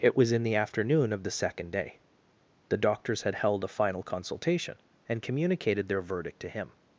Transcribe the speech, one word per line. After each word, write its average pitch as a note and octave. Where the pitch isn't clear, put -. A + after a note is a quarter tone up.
It A#2
was A#2
in A#2
the A2+
afternoon A2
of G2+
the F#2+
second F2
day. F2+
The G2+
doctors G#2
had G2
held G#2
a F#2+
final F#2
consultation -
and A2+
communicated B2+
their G2
verdict F2
to F2+
him. F2+